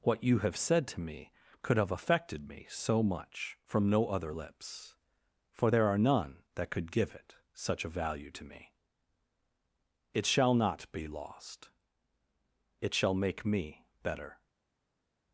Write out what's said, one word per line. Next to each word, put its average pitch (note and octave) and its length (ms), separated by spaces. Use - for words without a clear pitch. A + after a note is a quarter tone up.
What A2+ 200
you B2 160
have G2 180
said E3 300
to - 140
me D2+ 300
could - 160
have G2 140
affected D#2 580
me - 200
so A2 340
much - 600
from G#2 240
no G#2 200
other E2+ 260
lips, - 640
for A#2 180
there A2 200
are G2+ 100
none G#2 460
that - 160
could E2+ 220
give - 240
it - 220
such - 320
a E2 60
value D#2 400
to - 140
me. - 320
It G#2 120
shall B2+ 280
not G#2 380
be D#2+ 160
lost. - 640
It G2+ 140
shall F#2+ 220
make F#2+ 280
me G2 440
better." D2+ 380